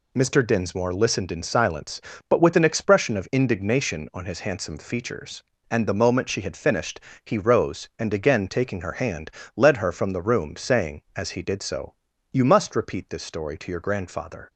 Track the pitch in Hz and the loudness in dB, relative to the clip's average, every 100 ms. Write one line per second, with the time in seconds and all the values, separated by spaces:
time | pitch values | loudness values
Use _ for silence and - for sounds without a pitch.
0 | _ 123 131 151 113 101 90 95 90 92 | _ 0 2 2 4 0 0 -4 -4 2
1 | 113 - 90 85 - 123 110 76 - - | 2 2 -4 -8 -2 2 2 0 -10 -14
2 | - - _ 151 165 175 160 - - 196 | -16 -20 _ 4 6 6 4 2 4 4
3 | - 104 - 131 131 107 98 131 - 82 | 4 -4 0 0 2 0 0 0 -2 -6
4 | 76 92 87 85 107 90 - 76 - 120 | -8 -10 -8 -6 -6 -6 -8 -12 -6 -8
5 | - - - - _ _ _ 117 104 101 | -6 -12 -14 -18 _ _ _ 0 0 4
6 | 120 123 123 - 98 - 156 95 - - | 4 4 -2 -6 -6 -2 0 0 -4 -14
7 | - - - 113 98 117 73 - - - | -20 -20 -6 0 4 4 4 -4 -14 -6
8 | 113 101 135 120 95 - 127 92 90 - | -4 2 2 2 0 -2 -2 -4 -8 -4
9 | 127 78 80 - - - 139 123 90 - | -4 -4 -10 -18 -14 6 6 6 -2 -2
10 | 101 92 92 120 76 - - 123 80 73 | -2 -2 0 0 -2 -10 0 0 0 -8
11 | _ - 90 - 87 101 - 67 73 _ | _ -10 -8 -6 -6 -6 -6 -8 -10 _
12 | _ _ _ 135 127 196 - 120 - 95 | _ _ _ 0 4 4 4 -4 -4 -8
13 | - 82 - 85 76 80 - 87 98 101 | -8 -12 -10 -8 -8 -8 -8 -6 -2 -4
14 | 90 - 82 - - | -4 -8 -10 -16 -18